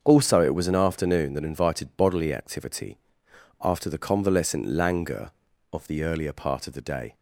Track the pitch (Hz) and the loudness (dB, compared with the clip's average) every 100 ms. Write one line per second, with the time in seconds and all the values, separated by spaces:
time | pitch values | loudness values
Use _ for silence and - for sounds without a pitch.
0 | - 147 - 90 76 78 90 92 95 - | 8 6 6 4 4 2 2 4 2 2
1 | 90 87 71 69 78 78 85 - 71 - | 0 2 0 -4 -6 0 0 0 -10 2
2 | 95 90 80 65 - - - - 50 - | 2 4 -2 -4 -8 -10 -10 -10 -12 -14
3 | _ _ _ - - _ - 87 - 78 | _ _ _ -20 -20 _ -2 -2 -4 -8
4 | - 101 98 92 80 76 50 76 87 87 | -2 0 2 2 0 -4 -2 0 0 0
5 | 76 58 - _ _ _ _ 80 - 76 | -4 -8 -10 _ _ _ _ -12 -6 -4
6 | 80 80 76 - 71 67 - 67 62 67 | -2 -2 -4 -6 -6 -6 -8 -12 -8 -8
7 | 57 _ | -8 _